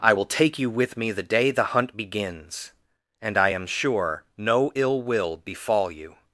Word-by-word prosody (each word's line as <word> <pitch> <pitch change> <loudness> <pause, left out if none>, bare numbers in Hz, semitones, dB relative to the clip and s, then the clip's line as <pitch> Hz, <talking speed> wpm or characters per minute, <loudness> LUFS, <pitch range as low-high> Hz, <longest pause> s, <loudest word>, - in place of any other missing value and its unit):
I 115 - +9
will 100 0 +3
take 155 0 +2
you 130 -3 -1
with 125 +2 -1
me 115 -1 -2
the 105 - -6
day 120 +5 +4
the 130 - 0
hunt 125 -3 +1
begins, 95 -7 -7 0.5
and - - -3
I 95 0 +7
am 95 -2 -1
sure - - -1
no 115 +6 +2
ill 135 0 +1
will 115 -9 -1
befall 95 +2 -1
you." 80 -1 -15
110 Hz, 190 wpm, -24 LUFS, 95-125 Hz, 0.5 s, I